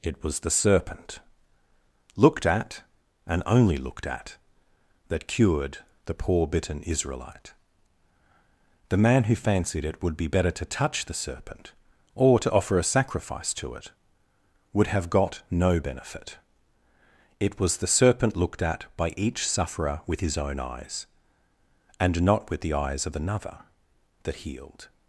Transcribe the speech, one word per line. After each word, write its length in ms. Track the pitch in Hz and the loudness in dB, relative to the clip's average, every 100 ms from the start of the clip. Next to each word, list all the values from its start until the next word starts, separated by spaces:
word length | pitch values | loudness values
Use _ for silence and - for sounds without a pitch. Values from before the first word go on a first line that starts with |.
It 200 | 85 71 | -6 -6
was 160 | 80 - | -6 -4
the 100 | 82 | -2
serpent 680 | - 104 95 - - - - _ _ _ _ _ _ _ _ _ | 2 4 4 2 -14 -16 -18 _ _ _ _ _ _ _ _ _
looked 320 | - 143 - 85 | 6 6 6 0
at, 340 | 95 - - _ _ _ _ | 0 -4 -14 _ _ _ _
and 180 | - 87 | -4 -2
only 320 | - 117 110 71 | 4 6 6 2
looked 300 | 64 - - | -4 -10 -8
at, 300 | 62 - - _ _ _ _ _ _ _ | -8 -12 -20 _ _ _ _ _ _ _
that 180 | 82 - | -6 -4
cured 500 | - 107 76 69 - _ _ | 2 2 2 -4 -10 _ _
the 100 | - | -12
poor 320 | 80 - 90 78 | -8 0 0 2
bitten 340 | 80 - 73 | -2 -4 -10
Israelite. 720 | 82 80 69 64 - - - _ _ _ _ _ _ _ _ _ _ _ _ _ _ | -4 -4 -4 -10 -14 -20 -20 _ _ _ _ _ _ _ _ _ _ _ _ _ _
The 80 | 95 | 4
man 280 | 110 131 | 6 6
who 100 | 110 | 4
fancied 500 | 117 - 95 85 80 | 0 2 0 0 -4
it 160 | 73 - | -6 -4
would 160 | 87 76 | -4 -2
be 100 | 82 | 0
better 220 | 95 90 | 2 2
to 140 | - | -2
touch 400 | - - 147 - | -8 -4 -2 -4
the 80 | - | -6
serpent, 580 | - - - - - - _ _ _ _ | -8 -8 -12 -14 -16 -18 _ _ _ _
or 240 | - 131 120 | 2 6 6
to 120 | - | 4
offer 280 | 98 - 92 | 2 2 0
a 100 | 85 | 2
sacrifice 640 | 131 131 87 - 62 - | 0 0 -6 -8 -8 -8
to 200 | - 64 | -8 -10
it, 160 | 60 - _ _ _ _ _ _ _ _ | -12 -16 _ _ _ _ _ _ _ _
would 140 | 101 104 | 0 2
have 220 | 104 85 | 0 2
got 340 | 98 95 - _ | 2 2 -4 _
no 300 | 87 90 85 | 2 2 2
benefit. 600 | 69 64 - - - - _ _ _ _ _ _ _ _ _ _ | -2 -10 -14 -16 -16 -20 _ _ _ _ _ _ _ _ _ _
It 220 | 98 - | -2 0
was 160 | 92 - | -2 0
the 100 | 92 | 0
serpent 500 | - 127 123 113 85 | 6 6 6 0 0
looked 260 | 87 - | -2 0
at 240 | 85 - - - | -4 -4 -10 -4
by 160 | 85 - | -4 -2
each 300 | 107 120 - | -4 -2 -4
sufferer 540 | - 85 - 76 73 - | -2 -4 -2 -4 -4 -4
with 140 | 80 | -2
his 180 | 82 78 | -2 -2
own 200 | 71 69 | -4 -6
eyes, 480 | 64 62 - - - _ _ _ _ _ _ _ _ _ | -8 -10 -12 -14 -14 _ _ _ _ _ _ _ _ _
and 220 | 90 85 | 0 4
not 280 | 90 107 - | 4 2 0
with 120 | 85 | -6
the 120 | 80 | -2
eyes 320 | 71 71 69 - | -2 -2 -4 -6
of 80 | |
another, 440 | - 82 104 - - - _ _ _ _ _ | -4 -4 -6 -8 -16 -20 _ _ _ _ _
that 120 | - - | -8 -8
healed. 540 | 78 64 69 - - _ | -12 -12 -16 -20 -20 _